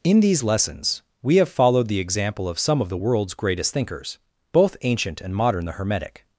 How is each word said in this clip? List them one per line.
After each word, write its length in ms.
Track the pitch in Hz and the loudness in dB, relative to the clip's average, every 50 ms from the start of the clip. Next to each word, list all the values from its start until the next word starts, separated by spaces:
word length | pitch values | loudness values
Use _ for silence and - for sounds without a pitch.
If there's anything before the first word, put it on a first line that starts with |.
| - | 4
In 160 | 165 196 220 | 6 6 6
these 220 | 208 202 185 143 | 6 4 2 0
lessons 640 | 120 107 110 110 - - 71 71 - - - - _ _ _ _ | 0 0 0 0 0 -4 -4 -6 -6 -6 -6 -6 _ _ _ _
we 140 | - 127 165 | -2 2 4
have 120 | 190 180 | 4 4
followed 400 | - - - 127 123 123 127 120 | 2 2 4 4 6 6 4 2
the 120 | 107 104 98 | 0 -2 -4
example 500 | 90 90 90 104 101 104 104 - 95 90 | -2 -2 -4 -2 -2 -4 -4 -6 -6 -6
of 80 | 82 | -4
some 240 | - - - 151 139 | -4 -2 0 0 0
of 80 | 107 87 | 0 -4
the 80 | 92 | -4
world's 380 | 90 95 117 123 107 104 92 - | -4 0 0 0 0 0 -4 -6
greatest 420 | - - 98 92 87 85 - - | -4 -2 -2 -2 -2 -4 -4 -4
thinkers, 460 | 143 120 - 85 64 - - - _ _ _ _ _ _ _ - | -4 -4 -4 -8 -12 -10 -14 -16 _ _ _ _ _ _ _ 4
both 240 | 165 196 190 - - - | 4 4 4 0 -4 -2
ancient 380 | 123 120 110 - 98 80 - | -2 -2 -2 -2 -6 -8 -8
and 140 | - 92 95 | -8 -6 -2
modern 300 | 101 113 120 104 87 | 0 0 0 0 0
the 100 | 85 85 | -4 -6
Hermetic. 540 | 82 - 95 101 104 92 - - _ - _ _ _ | -6 -6 -2 -2 -2 -2 -4 -8 _ -20 _ _ _